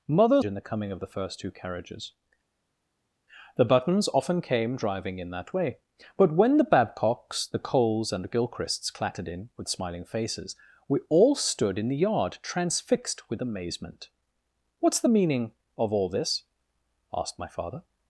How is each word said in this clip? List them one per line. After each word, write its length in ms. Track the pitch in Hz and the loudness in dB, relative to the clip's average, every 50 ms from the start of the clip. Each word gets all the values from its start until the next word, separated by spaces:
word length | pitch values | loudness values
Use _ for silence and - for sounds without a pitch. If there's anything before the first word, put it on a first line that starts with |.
| _ | _
Mother 360 | - 147 180 220 233 277 277 - | 0 4 4 6 6 6 4 2
in 100 | 104 98 | 0 -4
the 60 | 101 | -8
coming 320 | _ - 110 107 104 101 | _ -6 -4 -4 -4 -4
of 80 | 95 90 | -6 -8
the 60 | 95 | -8
first 320 | - - 101 95 95 - - | -8 -6 -6 -6 -6 -8 -8
two 120 | - 95 | -10 -10
carriages, 600 | - - - 92 90 87 90 - - - - - _ _ _ _ _ _ _ _ _ _ _ _ _ _ _ _ _ _ _ _ _ _ _ _ - - - - _ | -10 -8 -10 -8 -8 -8 -10 -12 -14 -14 -14 -16 _ _ _ _ _ _ _ _ _ _ _ _ _ _ _ _ _ _ _ _ _ _ _ _ -20 -20 -20 -10 _
the 80 | - 127 | 2 4
Buttons 420 | 113 127 127 - 175 180 208 208 | 6 6 4 4 2 0 2 0
often 340 | - - 135 - - 175 175 | 2 0 0 0 0 -2 -2
came 360 | - - 131 117 113 117 131 | 0 0 -2 0 0 -2 -4
driving 420 | - - 104 95 95 90 98 92 92 | -4 -4 -4 -4 -4 -6 -8 -8 -8
in 100 | 90 87 | -10 -8
that 240 | 87 90 90 - - | -8 -10 -10 -6 -4
way, 240 | 185 175 135 - _ _ _ _ _ - - _ | -4 -4 -4 -6 _ _ _ _ _ -20 -20 _
but 140 | - 190 165 | 2 2 4
when 260 | 151 170 214 247 285 | 6 4 4 6 6
the 80 | 302 277 | 4 6
Babcocks, 840 | - - 135 117 - - - - 110 117 - _ _ - - - | 6 4 4 4 2 -2 -2 0 0 0 -2 _ _ -8 -8 -6
the 120 | - - 110 | -4 -6 -6
Coles, 520 | - - - 135 120 113 110 110 110 - | -4 0 2 2 2 2 2 -2 -2 -4
and 120 | 107 92 90 | -6 -6 -6
the 40 | |
Gilchrists 640 | 85 - 120 120 117 - - 85 82 - - - - | -4 -2 -2 -2 -2 -4 -8 -4 -4 -4 -6 -6 -10
clattered 360 | - - 113 98 - - 92 | -6 -4 -6 -4 -4 -6 -8
in 220 | 85 87 90 104 120 _ | -8 -8 -10 -12 -14 _
with 120 | - 98 - | -12 -10 -8
smiling 360 | - - 92 87 87 87 87 | -6 -6 -6 -6 -6 -8 -10
faces, 500 | _ - 113 113 110 - - 92 - - _ - - _ _ _ | _ -6 -4 -4 -4 -6 -8 -10 -12 -14 _ -20 -20 _ _ _
we 140 | - 139 - - | 0 0 0 2
all 280 | _ 151 170 214 277 285 | _ 6 6 8 6 6
stood 420 | - - - - - 120 101 92 | 2 -2 -4 0 0 0 0 0
in 100 | 104 107 | 0 -2
the 100 | 120 139 | -2 0
yard 420 | 139 175 214 220 151 98 90 - - | 0 0 2 2 0 0 -2 -4 -8
transfixed 880 | - - - 180 175 175 - - - - 247 226 - - - - - _ | -12 -6 -4 -2 -2 0 -2 -4 0 0 -2 0 0 -8 -10 -10 -8 _
with 120 | 120 - | -6 -6
amazement. 680 | 127 123 107 95 90 87 80 - - - - _ - _ _ _ _ _ _ _ _ _ _ _ _ _ _ _ | -4 -6 -6 -6 -6 -6 -6 -8 -10 -14 -14 _ -20 _ _ _ _ _ _ _ _ _ _ _ _ _ _ _
"What's 220 | 320 330 - - | 0 2 2 4
the 80 | - | 2
meaning 480 | 262 226 214 185 160 139 123 120 117 _ _ _ _ _ - | 4 6 6 4 4 2 0 -2 -4 _ _ _ _ _ -2
of 160 | 120 104 107 | 0 2 2
all 160 | 104 95 90 | 2 2 2
this?" 320 | 90 104 160 - - - _ _ _ _ _ _ _ _ _ _ _ _ _ _ | 0 -2 -2 -2 -4 -4 _ _ _ _ _ _ _ _ _ _ _ _ _ _
asked 280 | - 90 - - - - | -6 -6 -6 -6 -8 -10
my 100 | 87 85 | -12 -8
father. 340 | - - 85 87 98 170 _ _ _ _ _ | -8 -8 -8 -8 -10 -12 _ _ _ _ _